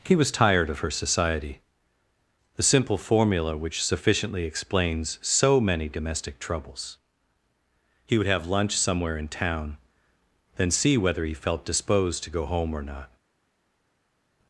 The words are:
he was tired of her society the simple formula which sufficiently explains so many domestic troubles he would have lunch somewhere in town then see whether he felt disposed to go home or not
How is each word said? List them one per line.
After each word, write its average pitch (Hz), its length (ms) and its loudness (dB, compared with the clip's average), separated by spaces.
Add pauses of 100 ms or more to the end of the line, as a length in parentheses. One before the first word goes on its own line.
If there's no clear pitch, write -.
he 190 120 4
was 151 160 2
tired 92 400 4
of 76 100 -6
her 80 100 -4
society 78 680 -2 (960)
the 117 80 -2
simple 117 340 4
formula 92 580 2
which 80 260 -6
sufficiently 92 640 0
explains 82 800 -2
so 135 400 4
many 85 260 0
domestic 80 500 -6
troubles - 600 -8 (1080)
he 117 140 2
would 98 80 2
have 90 220 0
lunch 101 280 0
somewhere 87 400 -2
in 76 120 -6
town 78 500 -4 (760)
then 90 140 0
see 143 280 2
whether 90 260 0
he 80 100 -4
felt 85 320 -4
disposed 90 580 0
to 78 120 -10
go 80 100 -2
home 82 280 -2
or 76 80 -6
not 69 280 -12 (1400)